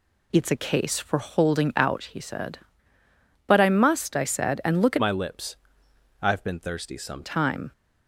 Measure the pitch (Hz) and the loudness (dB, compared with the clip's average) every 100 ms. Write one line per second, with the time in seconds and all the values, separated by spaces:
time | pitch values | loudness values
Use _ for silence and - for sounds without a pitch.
0 | _ _ _ 170 - 143 - 143 - - | _ _ _ 2 2 -4 0 -2 -2 -6
1 | - 147 - - 156 156 151 - 135 - | -2 -4 -2 2 4 4 0 2 0 0
2 | - - - - - - _ _ _ _ | -10 -14 -10 -8 -8 -10 _ _ _ _
3 | _ _ _ _ - 202 190 190 262 330 | _ _ _ _ 2 4 6 6 4 2
4 | - - 139 - - 143 - 170 240 277 | -4 -4 -4 -2 -2 -2 0 2 2 2
5 | 214 95 90 - - - _ _ _ _ | 0 0 -4 -8 -14 -14 _ _ _ _
6 | _ _ 101 101 101 87 90 85 - - | _ _ 0 0 -4 -6 -6 -8 -8 -12
7 | - 69 - 165 143 - - _ _ _ | -12 -12 -6 -2 -2 -2 -10 _ _ _